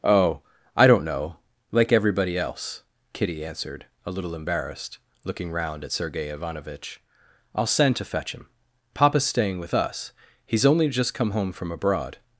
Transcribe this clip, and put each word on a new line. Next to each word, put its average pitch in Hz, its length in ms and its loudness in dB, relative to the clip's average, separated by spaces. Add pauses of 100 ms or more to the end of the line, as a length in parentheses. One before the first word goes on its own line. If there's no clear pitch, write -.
"Oh, 95 380 4 (340)
I 131 120 8
don't 104 180 6
know, 76 320 -4 (340)
like 113 200 4
everybody 98 460 2
else," - 460 -6 (300)
Kitty 80 320 -2
answered, 78 420 -10 (200)
a 98 60 -6
little 90 220 -6
embarrassed, 78 640 -6 (260)
looking 87 280 -6
round 80 320 -4
at - 80 -8
Sergey 78 400 -6
Ivanovitch. 76 720 -10 (540)
"I'll 117 100 0
send 135 300 2
to - 80 -6
fetch - 300 -6
him. - 140 -16 (460)
Papa's 143 320 4
staying 98 340 0
with 85 140 -6
us. - 380 -2 (340)
He's 110 200 0
only 156 220 6
just 127 260 -2
come 110 180 0
home 101 220 -2
from 85 200 -8
abroad." 82 460 -2 (220)